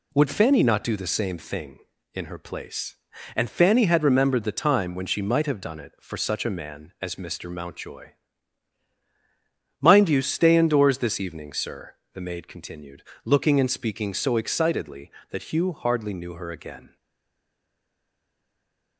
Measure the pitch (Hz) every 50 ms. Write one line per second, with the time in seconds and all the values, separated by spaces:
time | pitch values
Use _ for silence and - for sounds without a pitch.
0 | _ _ _ 143 147 143 - - 214 262 285 240 139 120 110 104 - - 110 92
1 | 95 - - - 104 95 90 82 - - 101 90 78 69 65 - - _ _ _
2 | _ _ _ 95 85 76 87 82 _ - 92 80 67 - - - - - _ _
3 | _ _ _ - - - - - 123 117 - - 175 185 220 254 233 170 175 160
4 | 151 143 127 131 135 135 131 123 104 107 - - - 151 139 110 92 90 87 90
5 | 95 - - 104 98 101 120 139 156 151 123 95 - 85 80 78 73 73 _ _
6 | _ - 104 95 - - 107 - - 117 98 87 78 76 73 73 76 82 _ _
7 | - 90 - - 92 82 - - - 87 87 87 87 87 85 - - 82 71 67
8 | 65 - _ _ _ _ _ _ _ _ _ _ _ _ _ _ _ _ _ _
9 | _ _ _ _ _ _ _ _ _ _ _ _ _ _ _ _ 139 156 196 208
10 | 208 165 151 135 135 - - - 170 165 165 165 165 156 151 143 143 143 131 127
11 | 123 110 - - 98 90 82 80 76 73 - - - 76 71 69 - - _ _
12 | _ _ _ 92 90 90 87 87 82 - - 90 78 - 87 76 73 69 69 -
13 | _ - - - _ 113 135 139 - 156 143 139 131 127 - - - 113 101 -
14 | 110 101 95 - - 139 120 113 110 - - - 160 170 160 110 78 73 71 71
15 | 69 - _ - - _ - 95 - - - 160 180 185 160 - - 123 120 117
16 | 107 104 98 90 85 87 85 85 87 85 85 78 - 80 71 64 65 67 _ _
17 | _ _ _ _ _ _ _ _ _ _ _ _ _ _ _ _ _ _ _ _
18 | _ _ _ _ _ _ _ _ _ _ _ _ _ _ _ _ _ _ _